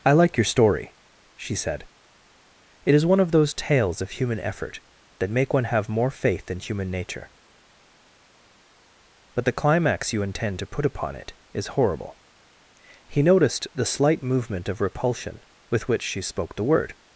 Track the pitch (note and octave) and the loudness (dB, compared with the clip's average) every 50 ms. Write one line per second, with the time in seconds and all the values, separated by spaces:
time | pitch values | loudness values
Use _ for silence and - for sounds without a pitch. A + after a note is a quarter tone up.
0 | _ C#3 C#3+ D#3+ F3 E3 - - G#2+ - - - A#2 G#2+ F2+ B1+ - - _ _ | _ 6 6 6 6 4 4 0 0 2 4 6 6 6 6 2 -4 -10 _ _
1 | _ _ _ _ _ _ _ - - - A2+ - - - D2+ C#2 - - _ _ | _ _ _ _ _ _ _ -16 -8 -6 -6 -4 -4 -4 -6 -6 -10 -16 _ _
2 | _ _ _ _ _ _ _ _ _ _ _ _ _ _ _ _ - - C#3+ D3 | _ _ _ _ _ _ _ _ _ _ _ _ _ _ _ _ 2 4 4 4
3 | D#3 E3+ F#3+ G3 F#3+ E3 E3 D#3+ D3+ D3 - - - - D3+ C3 A2 F2+ E2+ - | 6 4 4 4 4 4 4 4 4 4 0 -8 -2 0 2 2 2 0 -2 -4
4 | F#2+ - - - C3 B2 A2+ D#2+ - - G#2+ - - - - - _ _ _ _ | -6 -8 -4 -4 -4 -4 -2 -4 -4 -6 -6 -6 -10 -10 -10 -16 _ _ _ _
5 | _ _ _ _ F#2+ F#2+ G#2+ B2+ C3+ - - C3+ B2 G#2+ A#2+ A2 G2+ G#2+ G#2+ A2 | _ _ _ _ -4 0 0 0 0 2 0 0 0 2 0 -2 -2 0 -2 0
6 | A#2+ C3 - - - B2 F#2 - - - F#2 F2 - - G#2+ G2+ F#2+ F#2 F#2 F2+ | 0 -2 -2 0 0 0 0 0 -4 -8 -8 -8 -6 -6 -6 -4 -4 -4 -4 -6
7 | F2 - - - - - _ _ _ _ _ _ _ _ _ _ _ _ _ _ | -6 -8 -10 -12 -14 -16 _ _ _ _ _ _ _ _ _ _ _ _ _ _
8 | _ _ _ _ _ _ _ _ _ _ _ _ _ _ _ _ _ _ _ _ | _ _ _ _ _ _ _ _ _ _ _ _ _ _ _ _ _ _ _ _
9 | _ _ _ _ _ _ _ A#2+ A#2 - - - - D3 D#3 F3 E3+ C#3 G2 - | _ _ _ _ _ _ _ -2 -2 -2 -4 0 2 2 2 4 2 2 0 0
10 | - - - G#2+ G2+ G2 G2 - A2+ G#2 F#2+ F2+ G2 - - - C#3 C3 - - | -2 -4 -2 -2 -2 -2 -4 -4 -4 -4 -4 -6 -8 -6 -6 -2 -2 -2 -2 -4
11 | - C#2+ C#2+ - - - - _ _ _ - A2 G2 - - - B2+ G2+ D#2+ C2+ | -8 -8 -8 -12 -16 -18 -20 _ _ _ -8 -8 -8 -4 0 0 0 0 0 -4
12 | - - - _ _ _ _ _ _ _ _ _ _ _ _ _ - - - - | -8 -14 -14 _ _ _ _ _ _ _ _ _ _ _ _ _ -20 -20 -20 -20
13 | _ - - C#3+ C#3+ F3 F#3+ F#3+ D#3+ - - - - - _ - A#2 - - - | _ -4 0 2 4 6 6 6 4 2 0 -4 -8 -8 _ -4 -4 -2 0 2
14 | C#3 D3 D#3+ - C3 B2+ B2+ C3 A#2 - G#2 F2+ F2+ - F#2 - G2+ F#2 _ - | 2 2 2 0 0 -2 -2 -2 -2 -2 -6 -6 -4 -6 -2 -2 -2 -2 _ -2
15 | - B2 A#2 - - - - - - _ _ _ _ _ A#2+ A#2 - - A#2 G#2+ | -2 -2 -2 -4 -8 -12 -12 -14 -20 _ _ _ _ _ -2 -2 0 0 -2 -2
16 | - - - G2+ F2+ - - - F2 - - - G#2 C3 D#3+ - - - - _ | -2 -6 -8 -6 -8 -6 -4 -6 -6 -6 -4 -4 0 2 2 2 0 -4 -10 _
17 | _ _ _ | _ _ _